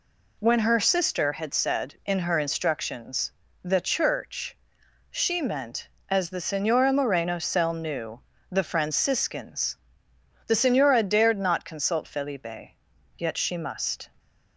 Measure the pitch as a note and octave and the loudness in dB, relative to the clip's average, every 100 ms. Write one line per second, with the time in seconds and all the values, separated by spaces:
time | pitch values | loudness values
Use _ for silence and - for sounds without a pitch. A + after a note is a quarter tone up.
0 | _ _ _ _ A3 A#3 A3 A#3 - F4 | _ _ _ _ 2 4 4 2 4 2
1 | D#4+ - D3 D3 D#3 - D3+ A#2 C3+ - | 0 0 -2 -2 -4 -2 0 -2 -4 -8
2 | - G3 F3 E3 C#3+ - F3 D#3 - B2 | -2 0 2 0 0 0 0 0 -4 -8
3 | A#2 C3 - _ _ _ F3 F#3 - - | -8 -6 -8 _ _ _ 0 0 0 0
4 | D4 C#3 - - - - _ _ _ _ | 2 0 -4 -10 -10 -14 _ _ _ _
5 | _ - - F4 C4+ D3 A#2 - - _ | _ -4 -4 -2 -2 -4 -6 -10 -14 _
6 | _ F#3+ F3 F#3 - G3 G#3 B3 C4 C4+ | _ -2 0 -6 -4 -2 2 4 4 2
7 | C4 F3 E3+ F3 - F3+ E3 E3 D#3+ C#3 | 2 2 2 -2 0 0 0 0 -4 -4
8 | A2+ A#2 _ _ _ F#3 - E3+ D3+ - | -6 -10 _ _ _ -2 0 0 0 0
9 | - C4+ - C#3 G2+ - - - _ _ | 0 0 -2 -8 -10 -6 -6 -6 _ _
10 | _ _ _ _ - A3 C4 B3+ C#4+ B3 | _ _ _ _ -2 2 4 6 6 4
11 | G3 G#3 A3+ G#3 F#3+ E3+ - D#3 - E3 | 4 4 4 4 0 0 -2 -6 -2 -2
12 | - D3 C#3+ C#3 A2+ A2 - _ _ _ | -2 -6 -4 -6 -10 -12 -14 _ _ _
13 | _ - E3 - - F3 D3 A2+ - - | _ -6 -4 -2 -4 -4 -6 -6 -6 -8
14 | - _ _ _ _ | -12 _ _ _ _